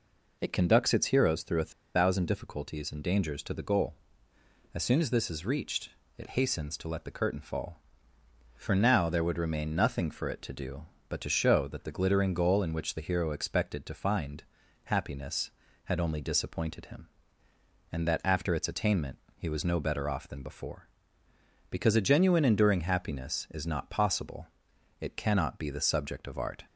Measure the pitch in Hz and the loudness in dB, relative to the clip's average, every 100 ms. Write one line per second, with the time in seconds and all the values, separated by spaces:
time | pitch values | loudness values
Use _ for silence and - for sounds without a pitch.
0 | _ _ _ _ 90 - 87 117 - 113 | _ _ _ _ -2 0 4 4 4 0
1 | - 135 98 80 - 82 80 - _ 90 | 2 4 4 2 0 0 0 -8 _ 2
2 | 90 92 87 101 - - 73 76 71 76 | 4 2 0 -2 -4 -8 -6 -8 -6 -4
3 | 87 101 80 76 - 78 76 101 82 - | 0 2 0 -4 -6 -6 0 0 0 -6
4 | _ _ _ _ _ _ _ - - 160 | _ _ _ _ _ _ _ -6 2 2
5 | 139 120 - 78 90 143 - - - _ | 4 0 0 -4 -2 -4 -4 -8 -8 _
6 | _ - - - 131 - 73 - 80 80 | _ -16 -4 -2 -2 -2 -6 -6 -6 -6
7 | - - 107 71 - 67 - - _ _ | -8 -2 -2 -2 -6 -6 -6 -12 _ _
8 | _ _ _ - - - - 95 117 120 | _ _ _ -20 -20 -10 0 4 6 4
9 | 85 85 82 85 82 78 76 80 113 - | 4 2 0 0 0 0 -2 2 2 2
10 | 80 - 71 - - 67 67 71 80 _ | -4 -4 -6 -6 -10 -8 -8 -8 -14 _
11 | _ 82 - - 127 95 71 76 - 73 | _ -8 -4 0 4 4 2 -6 -8 -2
12 | 92 98 95 87 87 101 90 80 - - | 2 4 2 2 4 4 2 -2 -4 -6
13 | 76 87 80 73 - - - - - 80 | -2 0 0 -2 -2 0 0 -6 -8 -4
14 | 98 104 71 73 - _ _ _ - 101 | -2 0 -2 -8 -14 _ _ _ -2 -2
15 | - 69 69 - - _ _ _ - 85 | -2 -8 -6 -6 -8 _ _ _ -4 0
16 | 85 78 71 76 - - 80 - - - | 0 0 -2 -2 -2 -4 -4 -6 -12 -14
17 | 78 _ _ _ _ _ _ _ _ 85 | -16 _ _ _ _ _ _ _ _ -2
18 | 82 82 95 92 - 82 - - 107 101 | 2 2 2 2 2 0 -2 -2 0 2
19 | 69 69 _ _ 82 78 87 87 78 71 | 0 -8 _ _ -4 -2 0 0 0 -2
20 | 71 71 - 71 69 - 71 - - _ | -2 -4 -6 -10 -10 -10 -10 -10 -18 _
21 | _ _ _ _ _ _ _ - 117 107 | _ _ _ _ _ _ _ 2 4 4
22 | 95 147 185 170 143 107 104 95 82 92 | 4 4 6 4 4 6 6 4 2 0
23 | - 69 67 - - 80 80 76 - - | 0 -6 -6 -8 -8 -6 -2 -4 -2 0
24 | 104 - - - - _ _ _ _ _ | 0 0 -6 -10 -14 _ _ _ _ _
25 | 76 - 110 104 76 - 73 69 - 76 | -8 -2 2 2 2 -2 -4 -2 0 0
26 | 71 69 - 65 58 - - | -2 -8 -8 -4 -6 -6 -18